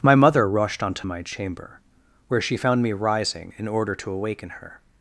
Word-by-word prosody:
My 140 Hz, 0 st, +9 dB
mother 140 Hz, -6 st, +7 dB
rushed 105 Hz, -1 st, 0 dB
onto 95 Hz, 0 st, -4 dB
my 85 Hz, -2 st, -6 dB
chamber, 90 Hz, 0 st, -9 dB, 0.5 s
where -, -, +1 dB
she -, -, -1 dB
found 125 Hz, -1 st, +2 dB
me 115 Hz, -2 st, 0 dB
rising 105 Hz, -4 st, -1 dB
in 110 Hz, -, -7 dB
order 110 Hz, -2 st, -1 dB
to 100 Hz, -, -9 dB
awaken 105 Hz, +2 st, -6 dB
her. -, -, -16 dB
105 Hz, 190 wpm, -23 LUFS, 95-110 Hz, 0.5 s, My